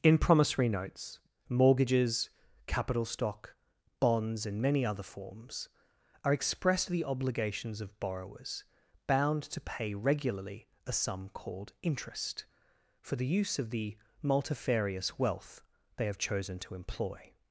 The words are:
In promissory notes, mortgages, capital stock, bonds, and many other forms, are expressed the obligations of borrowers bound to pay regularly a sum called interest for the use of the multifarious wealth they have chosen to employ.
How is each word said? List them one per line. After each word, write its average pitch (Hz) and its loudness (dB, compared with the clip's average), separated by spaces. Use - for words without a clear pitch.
In 160 8
promissory 151 4
notes, 95 -4
mortgages, 127 4
capital 117 -2
stock, - -6
bonds, 110 2
and 104 -4
many 139 2
other 104 -2
forms, 104 -12
are 143 4
expressed - 0
the 175 0
obligations 117 -2
of 101 -10
borrowers 95 -8
bound 143 2
to - -8
pay 107 -6
regularly 101 -2
a 120 -4
sum 95 -4
called 98 -10
interest - -6
for - -4
the 127 0
use 196 0
of 113 -4
the 110 -4
multifarious 120 0
wealth 110 -2
they 117 0
have 104 -2
chosen 98 -2
to - -10
employ. - -6